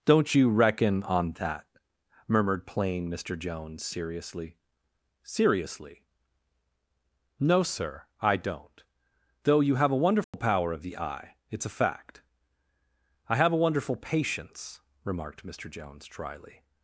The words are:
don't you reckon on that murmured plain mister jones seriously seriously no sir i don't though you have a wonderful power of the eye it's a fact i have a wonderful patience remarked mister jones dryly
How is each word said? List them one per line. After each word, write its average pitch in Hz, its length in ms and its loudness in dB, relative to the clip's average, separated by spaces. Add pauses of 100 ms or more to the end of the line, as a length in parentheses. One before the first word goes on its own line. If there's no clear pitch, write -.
don't 151 320 6
you 135 140 8
reckon 107 560 4
on 87 280 0
that 78 340 -6 (600)
murmured 101 400 2
plain 90 440 -2
mister 87 260 -6
jones 80 480 -8
seriously 85 720 -8 (640)
seriously 85 840 0 (1300)
no 175 240 4
sir 78 440 -6 (160)
i 101 160 4
don't 85 440 -10 (600)
though 147 160 6
you 143 160 2
have 139 160 2
a 135 140 2
wonderful 208 320 0
power 92 340 0
of 76 100 -8
the 90 140 -10
eye 73 400 -10 (140)
it's 107 160 -8
a 104 100 -10
fact - 460 -4 (1040)
i 113 80 2
have 165 160 4
a 165 100 2
wonderful 147 360 0
patience - 840 -6 (240)
remarked 82 400 -6
mister 85 240 -14
jones 73 380 -14
dryly - 560 -14 (220)